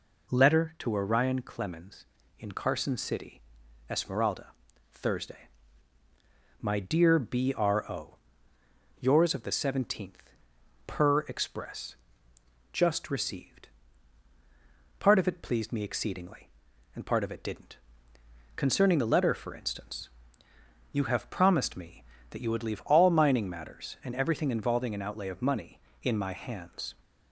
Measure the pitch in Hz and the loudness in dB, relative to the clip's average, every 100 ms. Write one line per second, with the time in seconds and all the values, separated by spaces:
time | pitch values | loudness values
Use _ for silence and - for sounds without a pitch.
0 | _ _ _ 127 135 160 160 - 123 104 | _ _ _ 4 6 6 0 -4 -2 0
1 | 101 113 131 131 - - 101 82 92 - | 2 2 2 -2 -6 -6 -6 -6 -14 -20
2 | - _ _ _ 107 - 131 135 - 123 | -20 _ _ _ -12 -2 -2 -2 -2 -4
3 | - 110 - - - - - - - - | -4 -6 -6 -18 -20 -20 -20 -20 -8 -8
4 | - 98 110 92 - - _ _ _ - | -4 0 0 0 -12 -20 _ _ _ -4
5 | 117 92 - - - - - - _ _ | -2 -2 -6 -16 -18 -20 -20 -20 _ _
6 | _ _ _ _ _ _ 107 104 92 160 | _ _ _ _ _ _ -2 -2 0 4
7 | 170 165 117 123 131 123 104 104 - 90 | 6 6 2 0 0 2 2 2 0 -8
8 | 78 - _ _ _ _ _ _ _ _ | -8 -18 _ _ _ _ _ _ _ _
9 | 123 147 170 120 101 - 143 131 123 - | 4 4 4 0 -4 -2 -2 -2 -4 -6
10 | 95 - - _ - _ - _ - - | -10 -12 -20 _ -20 _ -20 _ -12 0
11 | 147 147 - - - - - - - - | 2 2 -2 -8 -6 -8 -10 -12 -14 -18
12 | _ _ _ - _ _ _ - 175 - | _ _ _ -20 _ _ _ 0 2 0
13 | - 135 - 92 - - - _ - - | -6 -4 -4 -8 -14 -20 -20 _ -20 -20
14 | - - _ - _ - - - - - | -20 -20 _ -20 _ -20 -20 -20 -20 0
15 | 196 202 175 - - 117 104 113 104 - | 4 6 4 -4 -2 -2 -2 -4 -4 -4
16 | 110 90 90 - - - _ _ _ - | -4 -6 -10 -16 -20 -20 _ _ _ -14
17 | - 113 98 92 101 92 - - - - | -2 0 0 -6 -8 -8 -12 -20 -20 -20
18 | - - - - - - 139 - 196 165 | -20 -20 -20 -20 -18 -4 -2 2 4 4
19 | 113 156 185 - 90 - - - - - | 4 2 2 -2 -8 -10 -8 -10 -12 -14
20 | - - - _ _ - - _ - 143 | -14 -20 -20 _ _ -20 -20 _ -6 -4
21 | 120 123 - - 190 170 - 92 85 - | 0 -2 -2 2 4 4 0 -8 -12 -16
22 | - - - 110 120 113 113 107 - 151 | -20 -20 -14 -6 -2 -2 -2 -6 4 6
23 | 185 165 151 127 98 85 80 - - - | 6 6 4 4 0 -6 -10 -12 -16 -10
24 | 131 123 139 156 147 113 120 120 120 101 | -8 -4 -2 0 0 0 0 0 -2 -4
25 | 101 104 95 92 131 135 - - _ _ | -4 -4 -6 -2 -2 -2 -6 -18 _ _
26 | 127 110 95 92 - 104 87 - - - | -2 0 -2 -6 -8 -8 -10 -12 -14 -14
27 | _ _ _ | _ _ _